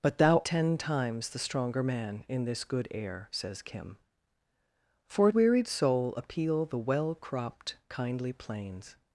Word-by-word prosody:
"But 145 - +2
thou 160 +1 +8
ten 165 -1 +2
times 125 -7 -2
the 130 - -9
stronger 130 0 -1
man 115 -5 -3
in 130 -1 -2
this 120 -1 -3
good 125 -3 -3
air," 95 -4 -8
says - - -5
Kim, - - -12 1.1
for 205 +1 +6
wearied 230 +2 +6
soul 125 - +2
appeal 160 +5 -1
the 130 -5 -5
well 145 +7 0
cropped, 125 -6 -7
kindly 125 0 -4
Plains. 100 -6 -11
130 Hz, 145 wpm, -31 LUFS, 120-160 Hz, 1.1 s, thou